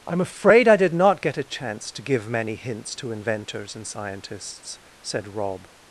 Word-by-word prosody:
"I'm 175 +1 -1
afraid 210 +6 +6
I 220 - +10
did 190 -4 +2
not 190 +3 +4
get 160 -5 -2
a 145 - -3
chance 110 -5 -8
to - - -11
give 130 -6 -2
many 115 -2 -4
hints 115 0 -9
to 125 - -9
inventors 105 -1 -7
and 110 -1 -14
scientists," 100 -3 -11 0.2
said - - -6
Rob. 100 -3 -8
115 Hz, 185 wpm, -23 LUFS, 105-170 Hz, 0.2 s, I